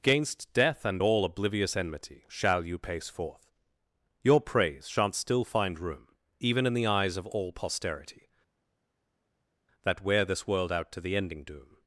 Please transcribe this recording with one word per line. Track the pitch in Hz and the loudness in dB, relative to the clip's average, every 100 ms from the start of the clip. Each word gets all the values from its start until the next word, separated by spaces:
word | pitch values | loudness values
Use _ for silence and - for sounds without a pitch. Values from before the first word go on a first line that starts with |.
'Gainst | 131 143 151 - - | 4 4 2 -6 -4
death | - 143 143 | 2 2 0
and | 107 95 | -4 2
all | 101 110 92 | 4 4 2
oblivious | 95 101 104 95 101 | 0 -2 0 0 0
enmity | 87 76 - - _ | -4 -6 -12 -20 _
Shall | - 104 90 85 | -2 2 2 0
you | 87 | -6
pace | - 85 - | -6 -8 -8
forth: | - 80 - _ _ _ _ _ _ _ _ | -8 -8 -10 _ _ _ _ _ _ _ _
your | 123 147 | 4 4
praise | - 120 87 71 - | 4 2 2 -2 -4
shan't | - 104 | 0 0
still | - - 123 | 0 -2 -2
find | 113 110 95 80 | 0 0 0 -2
room | 87 73 - _ _ _ | -6 -8 -14 _ _ _
Even | 120 120 127 | 0 2 2
in | |
the | 120 113 | 2 2
eyes | 101 98 87 | 2 0 -2
of | 90 | -4
all | 107 92 | -4 -4
posterity, | - 90 - 90 73 - - _ _ _ _ _ _ _ _ _ _ _ _ _ _ _ _ | -6 -6 -4 -6 -6 -12 -20 _ _ _ _ _ _ _ _ _ _ _ _ _ _ _ _
That | - 90 | -4 -2
wear | 95 104 95 | 2 2 2
this | 95 - | -2 0
world | 95 90 | 0 0
out | 85 82 | -2 -4
to | - | -8
the | 90 101 | -2 -2
ending | 92 76 | -2 -8
doom. | 71 73 65 _ | -12 -16 -18 _